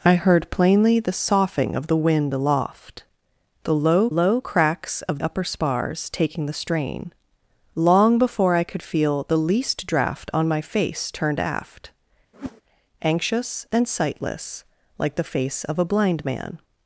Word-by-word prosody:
I 175 +1 +7
heard 175 -2 +3
plainly 205 +5 +5
the 200 -5 -3
soughing 195 -8 +1
of 135 - -4
the 160 0 +2
wind 155 -3 +1
aloft, 135 0 -2 0.6
the 155 - +1
low 165 +9 +3
low 185 +8 +2
cracks 165 -8 0
of 145 - -4
upper 170 +4 -3
spars 150 -2 -3
taking 160 -2 -2
the 150 - -5
strain, 155 -6 -4 0.6
long 195 +8 +5
before 200 -8 +2
I 170 - +3
could 175 +1 -7
feel 150 -3 0
the 160 +1 0
least 190 +12 0
draught - - -1
on 160 0 +1
my 155 -1 0
face 200 +1 -3
turned 150 -1 -2
aft, - - -6 1.1
anxious 225 +10 -1
and 235 +1 +2
sightless - - -4 0.4
like 150 0 -2
the 170 - -1
face 135 -3 -4
of 155 +3 -4
a 175 - +3
blind 190 -5 +1
man. 160 +6 -6
165 Hz, 150 wpm, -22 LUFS, 155-195 Hz, 1.1 s, I